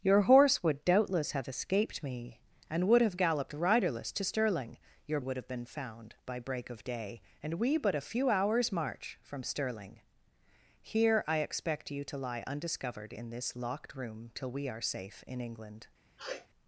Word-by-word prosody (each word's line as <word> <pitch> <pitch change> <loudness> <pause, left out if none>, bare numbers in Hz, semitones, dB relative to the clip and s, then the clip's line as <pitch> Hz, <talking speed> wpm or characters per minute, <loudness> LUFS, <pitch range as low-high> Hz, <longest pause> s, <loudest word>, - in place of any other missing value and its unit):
Your 200 +1 +7
horse 265 +5 +9
would 150 -3 +1
doubtless 180 -4 +3
have 135 -4 -3
escaped 195 - 0
me, 125 -4 -7 0.3
and 170 +3 +1
would 240 +2 +8
have 205 -6 +1
galloped 160 -6 +1
riderless 175 - +2
to 200 - -1
Stirling; 195 - 0 0.3
your 150 -1 -1
would 130 -1 -4
have 130 - -7
been 120 -1 -6
found 115 -5 -9
by 125 -1 -5
break 125 0 -5
of 115 -3 -10
day, 115 -3 -6 0.2
and 155 +2 -3
we 250 - +2
but 200 - +2
a - - -1
few 250 - 0
hours' 215 +4 +3
march 155 - -4
from 140 -2 -9
Stirling. 120 -8 -4 0.8
Here 220 0 +3
I 160 0 +2
expect 155 0 -2
you 140 0 -5
to 140 - -7
lie 125 -3 -5
undiscovered 130 -7 -5
in 120 -1 -9
this 120 +1 -4
locked 125 +4 -6
room 115 -2 -8
till 130 -2 -5
we 140 0 -4
are 115 -1 -7
safe 95 -2 -4
in 125 -1 -7
England." 110 -2 -10
140 Hz, 175 wpm, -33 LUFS, 120-185 Hz, 0.8 s, horse